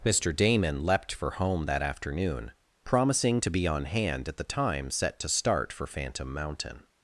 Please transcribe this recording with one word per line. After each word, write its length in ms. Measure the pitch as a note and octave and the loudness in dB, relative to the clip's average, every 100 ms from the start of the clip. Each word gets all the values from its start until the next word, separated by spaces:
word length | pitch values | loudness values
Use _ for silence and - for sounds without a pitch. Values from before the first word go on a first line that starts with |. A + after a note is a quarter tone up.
Mister 280 | A2+ - F2 | 2 2 2
Damon 520 | D2+ G#2 A#2 E2 C#2 | 4 4 6 4 2
leapt 300 | E2+ F#2+ - | 2 2 0
for 180 | - D2 | -4 -4
home 340 | - F#2+ F2+ | 0 0 2
that 180 | D2 C#2+ | 0 0
afternoon, 680 | C#2+ - - D2 F#2 C2 - - _ _ - | -2 -4 -4 0 0 -2 -6 -14 _ _ 2
promising 560 | B2 C3+ C3+ B2 A#2+ | 4 4 2 2 2
to 80 | G#2+ | 2
be 180 | F2 F2 | 0 2
on 160 | D2+ | 0
hand 440 | C#2+ G#2+ G2+ C2+ C2 | -2 0 0 -2 -6
at 100 | - | -6
the 60 | |
time 460 | - - C3+ C#2+ C2+ | -6 -2 -2 -2 -4
set 300 | - E2 - | -2 -4 -4
to 80 | D#2+ | -4
start 460 | - A#2+ F2 A1 | 0 2 0 0
for 120 | - C#2 | -6 -8
Phantom 460 | - C2+ - C2 | -6 -6 -6 -6
Mountain. 520 | C#2+ D2+ D2+ - - _ _ | -6 -6 -6 -10 -12 _ _